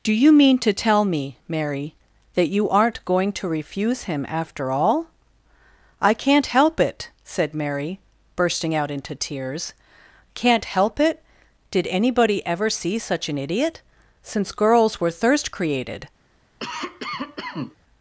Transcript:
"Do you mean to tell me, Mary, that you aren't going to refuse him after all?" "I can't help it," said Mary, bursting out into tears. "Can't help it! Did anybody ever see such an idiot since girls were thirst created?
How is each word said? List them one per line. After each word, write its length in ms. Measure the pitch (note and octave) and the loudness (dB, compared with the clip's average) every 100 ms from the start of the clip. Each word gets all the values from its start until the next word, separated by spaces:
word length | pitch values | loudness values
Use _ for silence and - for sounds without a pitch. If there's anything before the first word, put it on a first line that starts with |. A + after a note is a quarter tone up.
"Do 100 | - | 0
you 180 | A3 C#4+ | 4 8
mean 260 | D4+ C#4 B3+ | 8 8 6
to 140 | A3 | 2
tell 320 | G3 A#3 G#3 | 0 2 2
me, 320 | G3+ D#3+ C#3 - - | 2 -2 -4 -12 -6
Mary, 460 | D#3+ D3+ C#3 D3 _ _ _ _ | -4 -2 -4 -6 _ _ _ _
that 160 | - E3 | -2 0
you 180 | G3 G#3 | 0 2
aren't 380 | G3 A3+ - | 2 2 -2
going 260 | - F#3 G3 | -2 0 0
to 140 | G3 F#3 | -4 -4
refuse 560 | D#3+ D3 - A3 B3 | -4 -6 -4 -2 -2
him 200 | - D3 C#3 | -4 -6 -4
after 440 | D#3+ D#3+ - C3 | -6 -6 -6 -4
all?" 400 | C3 F3 D4 E4 _ _ _ _ _ _ _ _ _ | 0 2 0 -4 _ _ _ _ _ _ _ _ _
"I 140 | G3+ | 0
can't 320 | A3+ C#4 C#4+ C#4 | 2 2 2 4
help 320 | B3 D#4 - | 2 2 2
it," 320 | D3 - - _ | -2 -2 -20 _
said 300 | - - D3+ | -10 -4 -2
Mary, 460 | D3+ D3 C#3+ D3 F#3+ _ _ _ | -2 -4 -4 -6 -10 _ _ _
bursting 380 | - F3 - D#3+ | -2 -2 0 -2
out 160 | D#3+ D3 | -2 -2
into 240 | C#3+ - | -6 -8
tears. 600 | C#3+ - C#3 C3 D3+ - - _ _ - _ _ | -10 -8 -8 -8 -8 -10 -14 _ _ -20 _ _
"Can't 320 | - A#3+ A3+ | -2 0 0
help 340 | - F#3+ G#3 - | 0 0 0 2
it! 220 | D#4 D#4 _ _ _ _ _ | 0 0 _ _ _ _ _
Did 160 | C3+ | -2
anybody 580 | - F#3 A#3+ A#3+ A3+ G3+ - | 0 0 0 2 2 0 -2
ever 240 | E3+ A3 | -4 -2
see 260 | - E3+ A3 | -2 -4 -4
such 320 | - E3+ - | -4 -4 -4
an 80 | D3 | -6
idiot 440 | C#3 F#3+ D#4+ E4 _ _ _ _ | -4 -2 -2 -6 _ _ _ _
since 280 | - G#3+ F#3+ | -6 -4 -4
girls 480 | - G#3+ A#3 A3 - | 0 4 4 4 0
were 120 | E3+ | -4
thirst 400 | E3 A3+ C#4+ - | 0 0 2 -2
created? 560 | - E3 C3+ B2 - B2+ _ _ _ _ _ - - F4+ - - C6+ - - A#5+ E3+ C3 _ _ _ | -4 -2 -2 -4 -12 -14 _ _ _ _ _ -12 -10 -12 -10 -10 -10 -10 -8 -6 -6 -8 _ _ _